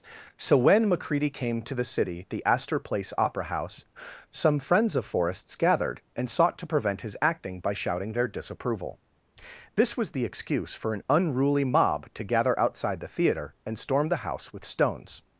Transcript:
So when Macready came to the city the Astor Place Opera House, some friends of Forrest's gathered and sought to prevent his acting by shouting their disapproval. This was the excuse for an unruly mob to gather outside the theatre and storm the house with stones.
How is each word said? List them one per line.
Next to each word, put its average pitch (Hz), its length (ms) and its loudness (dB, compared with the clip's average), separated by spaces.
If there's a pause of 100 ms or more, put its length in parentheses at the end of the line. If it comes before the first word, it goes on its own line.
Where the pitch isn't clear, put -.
(340)
So - 220 4
when 196 320 6
Macready 147 400 0
came 120 320 -2
to 127 140 -6
the 120 80 0
city 90 480 -2
the 107 140 -4
Astor - 340 2
Place - 400 -4
Opera 101 240 0
House, 82 420 -6 (460)
some 147 300 2
friends 196 340 2
of 120 100 0
Forrest's 90 520 -2
gathered 131 460 0 (120)
and 127 160 -4
sought - 280 2
to 156 100 -10
prevent 104 320 0
his 104 200 -8
acting 101 380 -2
by 101 140 -2
shouting 98 400 -4
their 120 160 0
disapproval. 92 720 -6 (760)
This 240 220 2
was 214 160 -2
the 127 120 0
excuse - 520 -4
for 110 180 -2
an 101 140 -6
unruly 143 560 4
mob 120 500 2
to 107 100 -6
gather 117 360 2
outside 101 400 0
the 85 100 -10
theatre 87 460 0 (100)
and 113 100 -4
storm 147 320 0
the 147 140 -2
house 71 300 -6
with 95 120 -12
stones. - 580 -2 (160)